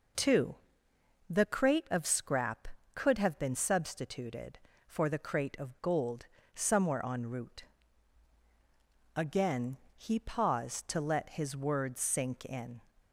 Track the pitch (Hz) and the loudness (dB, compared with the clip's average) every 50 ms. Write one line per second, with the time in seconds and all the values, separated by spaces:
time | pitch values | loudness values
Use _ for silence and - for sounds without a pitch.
0 | _ _ _ - - 277 262 180 123 - - - _ _ _ _ _ _ _ _ | _ _ _ 0 4 6 6 6 4 2 -6 -16 _ _ _ _ _ _ _ _
1 | _ _ _ _ _ - 170 202 208 - - - 269 262 294 320 - - 170 175 | _ _ _ _ _ 0 2 2 2 2 2 2 4 4 4 4 0 0 -2 -2
2 | 151 - - - - - 147 127 123 117 - _ _ - - - _ - _ - | 0 0 -2 -2 0 0 0 0 0 -2 -4 _ _ -10 -10 -10 _ -16 _ 0
3 | - 285 262 208 202 185 147 - 147 135 127 - - - 196 180 156 - - - | 2 2 4 4 2 0 0 0 -2 -2 -2 -2 0 2 2 2 0 -2 -8 -8
4 | 131 - - - 123 113 - 123 120 117 - - - - - - _ _ - - | -10 -8 -8 -8 -8 -8 -8 -8 -10 -12 -14 -18 -20 -20 -20 -20 _ _ 0 0
5 | 160 147 151 151 - - - 151 139 135 - - 143 127 123 _ - 175 175 160 | 2 2 0 -2 -4 -2 0 0 0 -2 -4 -8 -10 -10 -10 _ 0 2 2 2
6 | 127 120 120 120 - - _ - _ _ _ - - - 220 202 190 165 139 127 | 2 0 -4 -8 -12 -20 _ -20 _ _ _ -4 0 2 4 4 4 2 0 0
7 | - 120 127 123 120 117 123 127 117 - _ - - _ _ _ _ _ _ _ | -2 -2 -2 -4 -4 -4 -4 -6 -6 -8 _ -20 -20 _ _ _ _ _ _ _
8 | _ _ _ - - _ _ _ _ _ _ _ _ _ _ _ _ _ _ _ | _ _ _ -20 -20 _ _ _ _ _ _ _ _ _ _ _ _ _ _ _
9 | _ _ _ 156 165 143 - 190 190 185 139 123 120 127 131 - - - _ - | _ _ _ -2 -2 0 2 2 2 4 2 0 -2 -4 -6 -10 -16 -20 _ -16
10 | - - 220 220 _ - - - 226 175 131 117 123 123 - - - - - 170 | -4 -2 -2 -2 _ -4 -2 0 2 2 2 0 -2 -6 -8 -8 -8 -4 -4 -2
11 | 147 151 156 147 - - - - 151 139 139 139 135 147 147 139 135 131 127 - | 0 2 0 0 -2 -4 -4 -4 -4 -4 -4 -4 -2 0 0 0 -2 -4 -4 -4
12 | - - - 151 131 127 123 - - - 135 127 117 123 120 113 - _ _ - | -2 -2 0 0 -2 -2 -4 -6 -8 -8 -8 -8 -8 -10 -12 -14 -18 _ _ -20
13 | _ _ | _ _